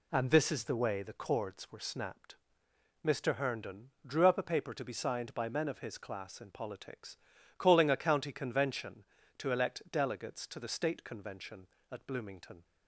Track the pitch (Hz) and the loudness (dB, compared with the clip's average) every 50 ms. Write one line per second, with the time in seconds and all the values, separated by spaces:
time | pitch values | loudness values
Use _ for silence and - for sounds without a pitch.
0 | _ _ - 139 127 127 156 156 - - 160 127 - - 127 113 120 113 101 98 | _ _ 0 0 4 6 6 6 6 6 -2 -4 -2 -2 0 2 2 2 0 -2
1 | 98 101 - - - - 147 120 104 95 92 - - _ - 107 - - - 135 | -4 -8 -10 -10 -2 0 0 0 0 -4 -8 -12 -16 _ -14 -10 -10 -8 -6 -6
2 | 110 92 - _ - - - _ _ _ _ _ _ _ _ _ _ _ _ _ | -6 -6 -8 _ -20 -20 -20 _ _ _ _ _ _ _ _ _ _ _ _ _
3 | - 156 143 - - 165 127 98 143 127 117 113 107 101 95 101 117 135 _ _ | 0 0 0 2 2 -2 0 0 -2 -2 -2 -4 -6 -8 -10 -12 -16 -20 _ _
4 | - 127 131 160 175 185 185 - 185 - 170 151 - - 113 - 120 120 117 - | -14 -4 2 6 6 6 6 4 -2 -2 -2 -2 -2 -4 -10 -10 -10 -8 -8 -4
5 | - 143 123 120 120 - - 131 117 113 117 147 156 147 123 - - 113 - - | -2 -2 -2 -2 -4 -6 -4 -4 -4 -2 -2 -2 -2 -2 -6 -6 -10 -10 -10 -12
6 | - - 113 98 95 95 - - 113 98 - - 117 107 101 - - - - _ | -10 -10 -8 -10 -8 -12 -14 -16 -16 -16 -10 -8 -8 -8 -8 -10 -12 -16 -16 _
7 | - - - _ _ _ _ - - - _ _ - 185 175 165 160 147 135 - | -16 -18 -18 _ _ _ _ -20 -20 -20 _ _ 8 10 10 10 10 6 4 2
8 | - 165 151 139 135 147 127 - 143 127 110 135 139 139 123 - - 101 101 107 | 4 4 4 4 2 -4 -6 -6 -6 0 2 2 2 2 0 -6 -8 -10 -12 -14
9 | - _ _ _ _ _ _ - - 139 127 123 127 127 - - - - - 156 | -20 _ _ _ _ _ _ -6 -2 0 2 2 0 0 -2 -10 -14 -4 0 0
10 | 139 131 107 95 - 107 - - - - - - 113 113 - - - 165 165 - | 0 0 0 -4 -6 -10 -8 -10 -12 -10 -10 -10 -8 -8 -4 -2 0 -2 -2 -4
11 | _ - 123 107 95 107 98 95 - - 110 95 92 _ _ _ _ _ 131 123 | _ -12 -12 -10 -8 -10 -10 -10 -12 -14 -14 -16 -18 _ _ _ _ _ -14 -12
12 | _ - 135 127 110 101 98 90 - - 101 85 82 _ _ _ _ | _ -8 -6 -6 -6 -8 -12 -12 -14 -16 -18 -18 _ _ _ _ _